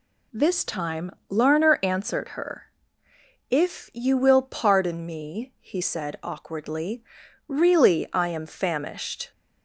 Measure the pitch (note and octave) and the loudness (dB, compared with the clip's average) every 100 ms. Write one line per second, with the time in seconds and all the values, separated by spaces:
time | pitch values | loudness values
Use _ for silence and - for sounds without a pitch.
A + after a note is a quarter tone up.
0 | _ _ _ G#3+ D#4 F4+ - G3+ E3+ D#3+ | _ _ _ 0 0 0 -6 -4 -4 -4
1 | F3+ - _ G3+ C4 D4+ D#4 D4+ F#3+ F#3 | -8 -12 _ 2 4 6 4 4 2 -2
2 | - D#3+ - - - - _ _ _ _ | -2 -4 -4 -10 -10 -10 _ _ _ _
3 | _ _ _ _ _ C4+ F4 - - A#3+ | _ _ _ _ _ 2 2 -2 -14 -4
4 | B3+ C4 C4+ C4 C4+ - G#3+ G3 F3+ E3+ | 0 2 4 4 2 -2 2 4 2 -4
5 | E3+ D#3+ D3+ F3+ C4 _ - F#3 E3+ E3 | -6 -8 -8 -8 -10 _ -8 -6 -4 -6
6 | D3 D3 - D3+ - D#3+ - D#3 E3+ A#3 | -8 -8 -10 -10 -10 -10 -6 -6 -6 -8
7 | _ - - _ - C#4 F4 F4+ A#3 E3 | _ -20 -20 _ -8 0 4 6 6 4
8 | - F3+ F3 E3 D#3 - F3+ D#3 C#3+ F#3 | -2 -2 -2 -4 -8 -4 -2 -2 -6 -10
9 | - - - _ _ _ | -12 -10 -14 _ _ _